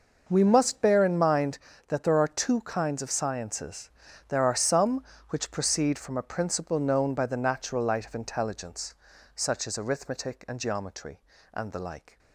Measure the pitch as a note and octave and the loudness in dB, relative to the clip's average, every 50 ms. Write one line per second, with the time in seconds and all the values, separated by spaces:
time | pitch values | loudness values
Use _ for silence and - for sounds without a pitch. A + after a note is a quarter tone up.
0 | _ _ _ _ _ _ F3+ F#3+ G3 G3+ A3 B3+ B3 - - _ - G#3 G3+ G3+ | _ _ _ _ _ _ 4 4 6 8 6 6 4 4 -2 _ 4 4 6 6
1 | G3 F#3 F3 E3+ E3+ D#3+ D#3 C#3+ C#3+ C#3+ C#3 - - - - - _ _ D3+ C#3+ | 6 4 4 4 4 4 4 4 2 0 -4 -8 -18 -20 -20 -20 _ _ -6 -2
2 | - E3+ D#3+ D3+ D3+ D3+ _ - - - B3 A#3 - - - F#3 D#3+ D3+ C#3+ C3+ | 2 2 4 4 4 2 _ -4 0 0 0 0 -2 -4 -4 -2 -2 -2 -2 -4
3 | C#3 C3 - - D3+ C#3 C3 B2 A#2 G#2+ - - E2 C#2+ E2+ - - - _ _ | -6 -6 -4 -2 -2 -2 -2 -4 -4 -6 -6 -8 -10 -10 -12 -16 -18 -18 _ _
4 | - - - - _ - C#3+ C3+ C3 B2+ B2 - - - E3+ E3 G3 A#3 B3+ C4 | -20 -20 -20 -20 _ -2 0 4 4 4 4 2 0 2 4 4 4 4 0 -4
5 | - - - - - _ - D3 - - - - D3 - - - D3+ D3 C#3+ - | -6 -12 -20 -20 -10 _ -6 -6 -6 -6 -6 -4 -2 0 0 2 2 0 0 -2
6 | - - C3 B2+ - _ - - F3 F3 - - E3 _ E3+ D#3 C#3+ C#3 C3+ C3+ | -4 -6 -6 -6 -6 _ -4 -4 -2 -2 -2 -6 -4 _ -2 0 2 2 2 2
7 | C3+ C#3 C3+ C3+ C3 A#2+ C3 B2 B2+ C3 C3 - - - C3 B2 A#2 A2+ A2 A2+ | 2 0 0 -2 -2 -2 -2 0 0 -2 -2 -2 -6 -4 -2 -2 0 0 0 -2
8 | A2 - - A2+ A2+ - - B2 A2+ A2 G2 - - F2 E2+ - - - - _ | -4 -8 -10 -10 -10 -6 -4 -4 -4 -4 -4 -10 -12 -14 -12 -12 -12 -12 -14 _
9 | _ - - - - _ _ - - - A#2+ - - A#2 - A#2 G#2 A#2 C#3 - | _ -20 -20 -20 -20 _ _ -6 -2 -2 -2 -4 -4 -8 -6 -6 -4 -4 -4 -4
10 | - - C3 - - C3 B2 _ - - B2 B2 B2 A#2 G#2 G2+ G2 F#2 _ - | -4 -10 -10 -8 -8 -10 -10 _ -12 -12 -10 -6 -4 -4 -4 -4 -6 -8 _ -12
11 | - D2+ - _ _ _ _ _ _ _ - - A2+ G#2 E2+ F#2 F#2 F2 D#2 C#2+ | -14 -14 -16 _ _ _ _ _ _ _ -8 -8 -8 -6 -6 -8 -8 -8 -10 -12
12 | _ - _ _ _ _ | _ -20 _ _ _ _